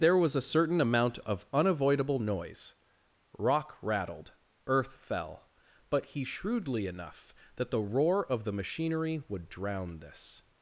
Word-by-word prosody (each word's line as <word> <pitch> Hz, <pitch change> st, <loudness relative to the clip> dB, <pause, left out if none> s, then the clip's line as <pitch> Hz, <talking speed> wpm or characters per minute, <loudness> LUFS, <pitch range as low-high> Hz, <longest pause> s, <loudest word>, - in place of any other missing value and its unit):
There 170 Hz, +3 st, +8 dB
was 165 Hz, -5 st, +4 dB
a 135 Hz, -1 st, +2 dB
certain 165 Hz, +2 st, +4 dB
amount 120 Hz, -1 st, +3 dB
of 100 Hz, -1 st, -2 dB
unavoidable 140 Hz, -3 st, +4 dB
noise; 105 Hz, -7 st, -4 dB, 0.6 s
rock -, -, +1 dB
rattled, -, -, -3 dB, 0.3 s
earth 135 Hz, 0 st, +2 dB
fell; -, -, -7 dB, 0.4 s
but -, -, 0 dB
he 140 Hz, -, -3 dB
shrewdly 140 Hz, -, -2 dB
enough 90 Hz, -3 st, -10 dB, 0.2 s
that 125 Hz, -1 st, -3 dB
the 115 Hz, -3 st, +2 dB
roar 150 Hz, -, +3 dB
of 120 Hz, -4 st, -2 dB
the 105 Hz, -, -2 dB
machinery 160 Hz, -, -2 dB
would 90 Hz, -5 st, -8 dB
drown 95 Hz, -3 st, -5 dB
this. -, -, -12 dB
130 Hz, 140 wpm, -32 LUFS, 105-160 Hz, 0.6 s, There